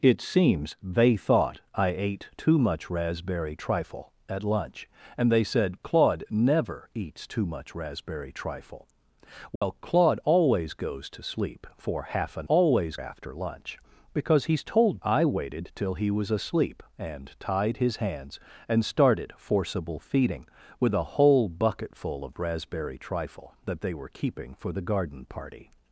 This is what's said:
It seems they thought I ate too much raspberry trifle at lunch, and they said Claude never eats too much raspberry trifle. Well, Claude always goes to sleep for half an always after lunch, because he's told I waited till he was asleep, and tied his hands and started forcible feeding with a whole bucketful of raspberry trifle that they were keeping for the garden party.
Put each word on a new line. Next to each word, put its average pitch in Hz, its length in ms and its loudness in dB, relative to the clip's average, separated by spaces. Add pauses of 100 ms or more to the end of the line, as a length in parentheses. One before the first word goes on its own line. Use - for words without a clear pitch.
It 127 180 6
seems 104 640 2
they 117 340 4
thought 101 460 2 (140)
I 98 140 2
ate 98 460 -4
too 160 220 4
much 101 320 2
raspberry 85 640 -2
trifle - 580 -6 (140)
at 196 160 -6
lunch, 208 460 -4 (260)
and 120 160 4
they 113 120 6
said 98 400 0
Claude 113 480 4
never 117 640 2
eats 92 320 -8
too 110 180 -2
much 76 300 -8
raspberry 76 560 -8
trifle. - 560 -10 (640)
Well, - 280 -4
Claude 170 460 4
always 135 480 4
goes 71 380 -6
to - 100 -16
sleep - 460 -6 (100)
for 80 240 -4
half 87 340 -4
an 76 140 -8
always 139 500 4
after - 360 -12
lunch, - 420 -8 (380)
because 147 300 2
he's 160 180 0
told 214 400 2
I 120 220 2
waited 85 500 -4
till 95 200 -2
he 104 140 0
was 104 220 0
asleep, 131 500 -2 (160)
and 76 400 -10
tied 101 400 -2
his 123 200 0
hands 73 420 -6 (300)
and 113 160 2
started 117 500 2
forcible 90 640 -2
feeding 127 480 0 (320)
with 113 140 2
a 85 240 -2
whole 139 320 6
bucketful 85 760 -4
of 67 160 -12
raspberry 82 580 -4
trifle - 580 -8 (100)
that 90 160 -6
they 92 120 -4
were 69 160 -10
keeping 69 440 -6
for - 180 -6
the 92 100 -6
garden 87 440 -4
party. - 440 -14 (220)